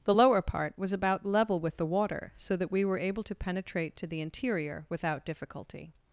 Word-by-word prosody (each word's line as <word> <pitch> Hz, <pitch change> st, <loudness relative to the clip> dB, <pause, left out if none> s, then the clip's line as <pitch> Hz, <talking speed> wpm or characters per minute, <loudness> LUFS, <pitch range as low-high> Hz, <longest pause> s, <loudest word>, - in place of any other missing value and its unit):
The 205 Hz, -, +5 dB
lower 240 Hz, -1 st, +8 dB
part 150 Hz, -3 st, -3 dB
was 195 Hz, 0 st, -3 dB
about 190 Hz, 0 st, +1 dB
level 205 Hz, -2 st, +4 dB
with 165 Hz, -1 st, -3 dB
the 165 Hz, -, -1 dB
water, 200 Hz, +5 st, -1 dB
so 195 Hz, -, -2 dB
that 185 Hz, -1 st, -2 dB
we 195 Hz, +1 st, +3 dB
were 190 Hz, -1 st, +1 dB
able 195 Hz, +4 st, -2 dB
to 205 Hz, -, -6 dB
penetrate 180 Hz, -4 st, -4 dB
to 180 Hz, -, -7 dB
the 165 Hz, -1 st, -5 dB
interior 155 Hz, -, -3 dB
without 160 Hz, -4 st, -3 dB
difficulty. 165 Hz, -3 st, -11 dB
185 Hz, 205 wpm, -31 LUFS, 165-200 Hz, -, lower